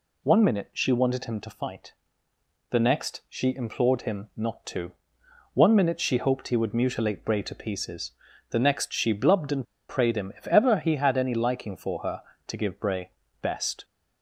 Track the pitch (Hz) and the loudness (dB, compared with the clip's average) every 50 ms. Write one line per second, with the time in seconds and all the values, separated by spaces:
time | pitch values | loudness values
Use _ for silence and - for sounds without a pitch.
0 | _ _ _ _ _ 127 170 226 226 156 110 101 - _ _ - - - 127 120 | _ _ _ _ _ 4 6 6 6 4 4 0 -4 _ _ -4 0 2 2 4
1 | 127 123 123 127 - - 113 107 - 110 - _ 139 135 95 - - - _ _ | 2 2 0 -2 -4 -4 -6 -6 -6 -10 -8 _ -8 -8 -8 -12 -18 -20 _ _
2 | _ _ _ _ _ _ _ _ _ _ _ _ _ _ - 117 117 120 143 156 | _ _ _ _ _ _ _ _ _ _ _ _ _ _ 0 2 4 4 2 2
3 | - - - - _ _ - - - 131 131 135 120 110 - - 123 127 131 127 | -2 -12 -12 -14 _ _ -6 -2 0 0 0 0 -6 -6 -2 2 2 2 2 0
4 | - 117 107 101 98 - _ 113 110 113 110 - _ - - 95 87 90 - _ | -2 -6 -6 -6 -8 -12 _ -4 -4 -4 -4 -6 _ -8 -6 -6 -6 -6 -10 _
5 | _ _ _ _ _ _ - - _ _ _ 123 151 208 226 208 185 165 165 - | _ _ _ _ _ _ -20 -20 _ _ _ 4 6 6 6 4 4 2 0 -2
6 | - - 131 120 - 139 135 - - - 123 113 113 104 117 117 123 127 - - | -2 0 0 0 2 0 -2 -2 -2 -2 0 0 0 0 0 0 0 0 0 0
7 | 113 107 104 - - - 110 104 98 - - - - 113 104 - - - 87 85 | -2 -2 -2 -4 -2 -2 -2 -2 -2 -6 -12 -8 -6 -6 -6 -6 -6 -10 -8 -10
8 | - - _ _ _ - - - _ _ - 117 127 143 139 - - - - - | -12 -12 _ _ _ -20 -20 -20 _ _ -2 2 2 2 0 0 -6 -6 -6 -2
9 | - 117 107 104 120 151 196 185 151 135 147 139 123 _ _ _ _ - - - | 0 0 0 2 4 2 2 2 0 -4 -4 -4 -4 _ _ _ _ -6 -2 0
10 | 120 120 110 107 95 98 - - - - 170 - 226 269 220 165 - 160 156 131 | 0 2 0 -2 -6 -8 -12 -12 -4 2 2 4 4 4 0 0 0 -2 -2 2
11 | 139 139 120 131 127 131 120 117 117 120 127 120 - 110 95 - - 98 90 82 | 0 0 2 2 0 0 0 0 0 0 -2 -4 -6 -10 -10 -6 -6 -6 -6 -4
12 | - 92 87 87 - - _ _ _ - - 104 104 101 90 _ - 101 95 92 | -4 -6 -6 -6 -12 -20 _ _ _ -12 -6 -4 -4 -4 -4 _ -4 -2 -2 -2
13 | 90 _ _ _ _ _ _ _ - 95 82 - - - - - - _ _ _ | -6 _ _ _ _ _ _ _ -4 -4 -4 -4 -6 -8 -8 -10 -18 _ _ _
14 | _ _ _ _ | _ _ _ _